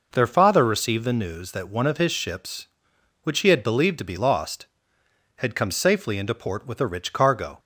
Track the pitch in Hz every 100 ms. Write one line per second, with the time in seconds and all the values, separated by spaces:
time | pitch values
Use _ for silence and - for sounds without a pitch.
0 | _ - 120 - 196 190 117 107 - 113
1 | 120 123 90 82 92 98 90 107 139 151
2 | 170 - - 87 - - - _ _ _
3 | _ _ - 147 202 156 113 117 180 165
4 | 92 87 127 95 78 - - _ _ _
5 | _ _ _ _ 127 - 104 - 175 202
6 | 156 98 98 117 - 98 - 110 123 87
7 | - - 135 117 78 -